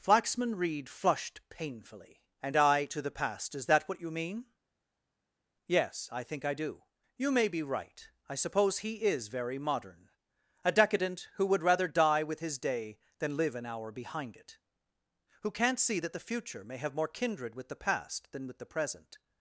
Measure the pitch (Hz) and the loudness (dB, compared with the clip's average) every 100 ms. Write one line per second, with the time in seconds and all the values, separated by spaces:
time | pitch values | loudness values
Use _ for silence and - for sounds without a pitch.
0 | - 220 226 - 240 202 175 147 131 - | 8 6 6 -4 -4 -2 -2 -2 -8 0
1 | 185 151 - - _ - 156 117 - 104 | 2 2 -4 -14 _ -8 -8 -8 -14 -18
2 | 82 - _ _ 139 147 147 143 143 156 | -18 -20 _ _ 0 6 8 6 2 -4
3 | 139 - 135 101 - 143 120 151 - 185 | -6 -4 -4 -4 -8 -6 4 4 4 -8
4 | 165 160 165 214 254 _ _ _ _ _ | -6 -6 -6 -8 -12 _ _ _ _ _
5 | _ _ _ _ _ _ - 175 120 - | _ _ _ _ _ _ 0 2 2 -6
6 | - 123 120 151 147 143 156 92 _ _ | -8 -8 -6 -6 -4 -4 -6 -8 _ _
7 | _ - 277 262 214 165 143 120 85 - | _ -6 0 2 2 0 -2 -4 -4 -16
8 | - _ - 139 - 196 202 - 214 220 | -20 _ -10 -6 0 4 4 2 -6 0
9 | 214 147 107 127 123 135 147 135 101 87 | 0 0 -2 -4 -4 -2 -2 -2 -4 -20
10 | 90 _ _ _ _ _ 180 180 208 202 | _ _ _ _ _ _ 2 6 6 4
11 | 185 180 - - 190 190 170 180 180 165 | -2 -4 -12 -2 2 4 4 4 4 4
12 | 156 151 156 156 165 139 147 123 107 104 | 6 4 0 -4 -6 -4 -2 -2 -6 -14
13 | _ _ 147 143 160 120 120 117 110 110 | _ _ -2 0 0 0 -8 -8 -8 -10
14 | 120 160 127 - - - _ _ _ _ | -8 -8 -8 -12 -20 -20 _ _ _ _
15 | _ _ _ _ 214 - 240 254 - 196 | _ _ _ _ -8 0 0 2 0 0
16 | 165 170 - 233 - 110 104 127 143 139 | -2 -8 -6 -6 -6 -12 -10 -6 -4 -2
17 | 156 - 247 185 117 117 127 143 196 147 | -4 -2 -4 -4 -6 -8 -10 -4 -2 -2
18 | 76 - _ 139 131 123 117 160 147 85 | -4 -12 _ -10 -10 -12 -8 -4 -4 -6
19 | _ - _ _ | _ -20 _ _